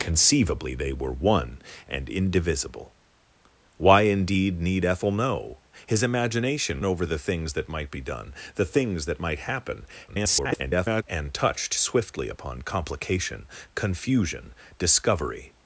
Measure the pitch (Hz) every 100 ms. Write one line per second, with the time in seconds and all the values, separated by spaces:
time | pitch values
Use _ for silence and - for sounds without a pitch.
0 | - 80 - 147 101 73 67 62 69 65
1 | 65 64 92 98 60 64 - - - 69
2 | 64 85 95 90 82 73 - - - _
3 | _ _ _ _ _ _ _ - 82 98
4 | 107 101 92 101 95 87 85 95 87 92
5 | 104 101 131 82 57 - _ - - 110
6 | 120 123 120 113 123 147 - 71 98 87
7 | 85 80 - 85 80 78 76 80 73 76
8 | 65 62 53 - - - - 143 123 87
9 | 78 78 87 78 - 131 - 64 - -
10 | - 98 107 - 67 - 67 87 92 110
11 | - 82 71 - 131 - - - - 123
12 | - - 60 - 71 62 - 98 82 65
13 | - 92 - 52 53 - - - 104 87
14 | - 131 85 65 - - - - 90 -
15 | - 92 65 55 - _